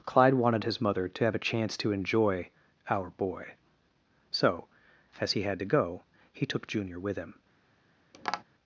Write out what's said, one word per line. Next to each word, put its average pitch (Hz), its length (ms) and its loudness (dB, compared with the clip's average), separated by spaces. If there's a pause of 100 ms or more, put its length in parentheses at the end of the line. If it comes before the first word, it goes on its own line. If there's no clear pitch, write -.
Clyde 131 300 6
wanted 117 280 2
his 107 180 -2
mother 95 260 0
to - 180 -2
have 110 100 2
a 110 100 -4
chance 113 340 -2
to 110 140 0
enjoy 98 580 0 (380)
our 95 220 -2
boy, 87 440 -6 (760)
so, - 380 0 (520)
as 104 120 -2
he 110 100 0
had 95 180 -4
to 98 60 -4
go, 98 380 0 (300)
he - 120 -4
took - 220 -6
Junior 92 320 -6
with 98 180 -4
him. 85 220 -12 (1300)